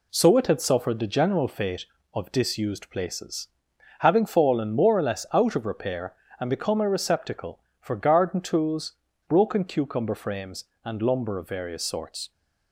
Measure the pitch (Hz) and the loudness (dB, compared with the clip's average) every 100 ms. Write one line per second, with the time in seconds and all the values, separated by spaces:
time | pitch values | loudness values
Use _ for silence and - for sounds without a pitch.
0 | _ - 170 247 - 160 - 127 - 120 | _ 4 6 6 4 0 2 0 0 -2
1 | 110 139 175 190 123 - 98 90 - _ | -2 0 2 2 -2 -2 -4 -4 -12 _
2 | _ 113 98 131 113 - 104 95 - - | _ -8 -2 -2 -2 -2 -4 -4 -8 -6
3 | 90 - - - - _ _ _ - - | -6 -8 -10 -12 -12 _ _ _ -20 2
4 | 156 208 220 175 143 120 107 113 208 214 | 4 4 2 4 4 2 0 2 4 4
5 | 139 110 - 165 233 143 110 - 101 87 | 0 -4 0 2 2 0 -4 -6 -6 -6
6 | 90 _ _ - 123 127 - 214 208 190 | -8 _ _ -8 -4 -2 0 0 2 0
7 | - 165 - 113 85 - _ _ - 113 | 0 -2 -2 -10 -10 -14 _ _ -8 -2
8 | 143 165 185 185 - 165 156 156 - _ | 4 4 4 -2 0 0 0 -2 -6 _
9 | _ _ _ 165 220 214 185 - 139 127 | _ _ _ 2 4 0 -2 -2 -2 -2
10 | 110 104 110 98 95 92 - _ 120 110 | -4 -4 -4 -6 -8 -14 -18 _ -8 -2
11 | 113 131 113 95 85 95 87 82 - 85 | 0 0 -2 -6 -6 -6 -6 -6 -6 -6
12 | 80 - - _ _ _ _ | -8 -14 -16 _ _ _ _